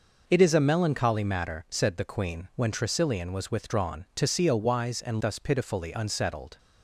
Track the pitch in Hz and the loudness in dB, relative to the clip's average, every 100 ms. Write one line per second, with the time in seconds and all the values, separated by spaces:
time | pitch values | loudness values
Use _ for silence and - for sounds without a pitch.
0 | _ _ _ 180 180 156 139 165 175 135 | _ _ _ 6 8 8 4 4 2 2
1 | 120 107 101 95 85 78 - - 117 87 | 2 2 0 -2 -4 -6 -8 -2 0 0
2 | 98 - 92 82 90 - 117 - 107 - | -6 -2 -4 -4 -10 -4 -4 -2 -4 0
3 | 165 101 87 95 - 110 - 110 87 78 | 0 0 -4 -6 -4 -6 -2 -2 -2 -6
4 | - - 143 - 175 113 113 123 120 117 | -12 -2 -2 2 2 2 0 0 -2 -6
5 | 117 110 107 - - 135 - 101 82 113 | -4 -2 -2 -4 -2 -2 -2 -6 -4 -6
6 | 107 - 98 78 69 - _ _ | -4 -2 -4 -4 -14 -20 _ _